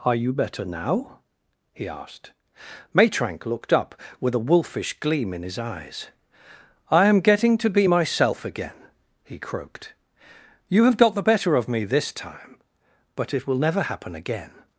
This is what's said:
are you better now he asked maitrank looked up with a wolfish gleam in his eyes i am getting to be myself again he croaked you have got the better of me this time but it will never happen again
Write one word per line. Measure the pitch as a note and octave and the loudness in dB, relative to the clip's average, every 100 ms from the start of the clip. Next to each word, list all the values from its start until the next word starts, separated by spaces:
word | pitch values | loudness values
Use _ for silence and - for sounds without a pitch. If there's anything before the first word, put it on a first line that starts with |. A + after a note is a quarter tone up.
are | - | 0
you | A#2+ A#2+ | 0 -2
better | C3+ A2+ - | -2 -4 -4
now | F2+ E2 G2 G3+ D4 - _ _ _ _ _ | -8 -6 -2 -4 -4 -20 _ _ _ _ _
he | - F#2+ | -10 -10
asked | D2 D2 - - _ _ _ - - - | -10 -14 -20 -20 _ _ _ -20 -20 0
maitrank | - - - A2+ E2 | 4 4 2 -4 -4
looked | A2+ A2+ - | -6 -6 2
up | D3+ - - - - | 0 0 -14 -20 -4
with | B2+ | -2
a | A#2+ | -2
wolfish | A#2 E3+ - A2+ F#2 - | 2 2 2 -8 -8 -6
gleam | D3+ D#3 G#2+ | -4 -2 -4
in | F2 | -6
his | F2+ F#2 | -8 -8
eyes | A#2 A2 - - - _ _ _ - - _ _ _ | -8 -10 -12 -16 -16 _ _ _ -20 -20 _ _ _
i | D#3+ | 4
am | G3+ G3+ | 6 6
getting | G#3 G#3 A#3 A3+ | 4 4 4 2
to | A3 | 2
be | G3 F#3+ | 2 4
myself | F3 D#3+ - B2 G2 G2+ | 2 0 2 0 0 -8
again | F#2+ D#2 - - _ _ _ | -8 -10 -12 -20 _ _ _
he | _ D#2+ | _ -14
croaked | - G2+ C#2 - - _ _ _ - - _ _ _ | -8 -10 -10 -18 -20 _ _ _ -20 -20 _ _ _
you | F#3+ A#3 | 4 4
have | G#3+ | 4
got | A#3 G3 | 2 4
the | |
better | F#3+ A3 F3+ C#3 | 0 0 2 0
of | A#2 | 0
me | A#2 | -4
this | G#2 C#3 - | 0 -2 -2
time | - F2+ D2 - - _ _ _ _ _ - | -12 -16 -16 -20 -20 _ _ _ _ _ -10
but | A#2+ | -6
it | C3 C#3 | -6 -4
will | C3 | -2
never | D#3 F3+ | -2 -2
happen | - F#2 - E2 | -6 -8 -10 -10
again | - A2 D#2 - _ | -8 -8 -10 -20 _